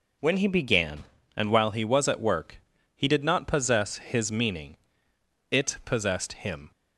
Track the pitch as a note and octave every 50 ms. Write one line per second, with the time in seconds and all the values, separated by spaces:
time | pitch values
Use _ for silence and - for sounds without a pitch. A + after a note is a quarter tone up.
0 | _ _ _ _ - D3+ G3 F#2+ G2 G#2 F#2 F#2 C#3+ A#2+ G#2 F2 E2 D2+ D2+ D2+
1 | E2 - _ _ _ _ _ - G#2+ G#2 A2 A2 A2 A2 G2+ A#2 A2 G#2+ B2+ C#3+
2 | C#3+ D3 C3 - A2 G#2+ F#2+ D#2+ - - - - _ _ _ _ _ _ _ _
3 | - C3+ D3 C#3+ C3+ D#3 F3 F3+ - - - D3 B2+ - B2 G#2+ G#2 - - -
4 | - - - A#2+ A2 G#2 G#2+ A2 A#2+ A2 F#2 D#2+ D2 C#2 - _ _ _ _ _
5 | _ _ _ _ _ _ _ _ _ _ C3 C3 C#3 - - - - - B2+ A2+
6 | G2+ G2+ F#2 F#2 - - - - - G#2 E2+ D2 D2 - _ _ _ _ _